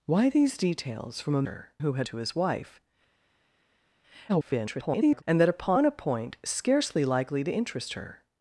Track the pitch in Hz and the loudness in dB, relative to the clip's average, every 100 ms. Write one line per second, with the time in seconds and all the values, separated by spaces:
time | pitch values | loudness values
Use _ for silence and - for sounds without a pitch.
0 | - 175 262 294 285 - 185 165 131 113 | 2 4 4 4 2 2 0 0 -6 -8
1 | - - - 143 135 - - _ 147 135 | -10 -8 -2 0 0 -4 -16 _ -2 -2
2 | 127 117 113 165 180 123 - - _ _ | -4 -4 -4 0 0 -2 -6 -20 _ _
3 | _ _ _ _ _ _ _ _ _ _ | _ _ _ _ _ _ _ _ _ _
4 | _ - - 180 - 123 110 143 160 151 | _ -20 0 0 2 -4 -2 -6 -4 2
5 | 302 294 - 165 165 175 - 185 294 294 | 2 0 0 4 4 2 2 4 2 0
6 | 156 117 117 - - - - 277 285 165 | -4 -4 -4 -10 -8 -4 2 2 2 0
7 | 135 127 131 143 139 208 233 131 - - | 0 0 0 -2 -2 -2 -4 -6 -8 -10
8 | - - _ _ | -12 -16 _ _